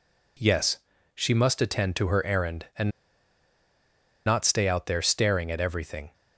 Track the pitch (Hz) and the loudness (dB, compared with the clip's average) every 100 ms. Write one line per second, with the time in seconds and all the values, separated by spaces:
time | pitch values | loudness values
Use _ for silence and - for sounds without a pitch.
0 | _ _ _ - 107 85 - - _ _ | _ _ _ 0 2 2 0 -4 _ _
1 | _ - - 117 127 - 113 - 98 90 | _ -6 0 2 2 2 -2 0 -2 0
2 | 95 98 98 98 85 82 - - 104 - | 0 0 0 0 -2 -6 -12 -4 -4 -4
3 | _ _ _ _ _ _ _ _ _ _ | _ _ _ _ _ _ _ _ _ _
4 | _ _ 107 113 - - 98 90 - 85 | _ _ 0 2 2 2 2 0 0 -2
5 | - - 107 95 85 82 90 85 80 76 | -2 0 2 2 -2 -2 -2 -4 -8 -12
6 | 73 _ _ | -14 _ _